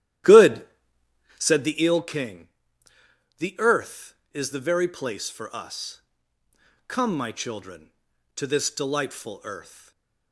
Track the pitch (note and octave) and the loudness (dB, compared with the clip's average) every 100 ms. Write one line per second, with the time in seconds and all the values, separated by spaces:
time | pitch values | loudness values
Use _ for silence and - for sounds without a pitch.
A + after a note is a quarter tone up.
0 | _ _ - A3 E3+ A2+ - _ _ _ | _ _ 10 10 10 4 -16 _ _ _
1 | _ _ _ _ - D3+ C#3 D3 E3 E3+ | _ _ _ _ 0 0 0 0 0 0
2 | E3 D3 A#2+ F2+ E2 _ _ _ _ _ | -2 -10 -10 -14 -20 _ _ _ _ _
3 | _ _ _ _ F#3 F#3 A3+ F3 G2+ - | _ _ _ _ -10 0 2 2 -2 -18
4 | - _ _ D3 C3+ C#3 C3 F3 F3 F3 | -20 _ _ -8 -6 -6 -2 -2 -2 -4
5 | C3 G2 - - A2 A2+ E2+ - - - | -8 -8 -12 -12 -12 -12 -12 -14 -14 -16
6 | _ _ _ _ _ _ _ _ - - | _ _ _ _ _ _ _ _ -10 -4
7 | A#3+ D#3 A#2 G#2 A#2+ G#2+ F#2+ E2+ D#2 _ | -4 -4 -8 -10 -10 -10 -14 -20 -20 _
8 | _ _ _ - C3+ C#3+ - - C#3 C#3+ | _ _ _ -10 -4 -2 -2 -6 -4 -4
9 | C3+ - - - A2 F#2 - - - _ | -6 -10 -14 -14 -14 -14 -16 -20 -20 _
10 | _ _ _ | _ _ _